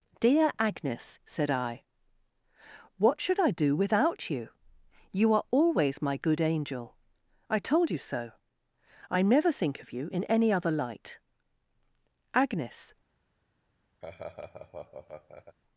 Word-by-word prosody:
'Dear 300 +6 +5
Agnes!' 170 - -3
said 150 -2 -3
I. 125 -1 -3 1.1
'What - - +4
should 370 +2 0
I 365 - +4
do 145 -4 +1
without 210 - +1
you! - - -5 0.6
You 220 +3 +3
are 215 - +3
always 250 - +3
my 140 -2 -1
good 160 +2 0
angel. 145 -7 -3 0.5
I 215 - +1
told 320 - +2
you - - -1
so. 120 -4 -5 0.8
I 185 - +1
never 270 - +5
think 155 - -3
of - - -18
you 130 +7 -6
in 180 +1 -3
any 225 0 +3
other 175 -3 +1
light. 135 -8 -5 1.1
Agnes 225 - -1
180 Hz, 115 wpm, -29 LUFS, 140-230 Hz, 1.1 s, Dear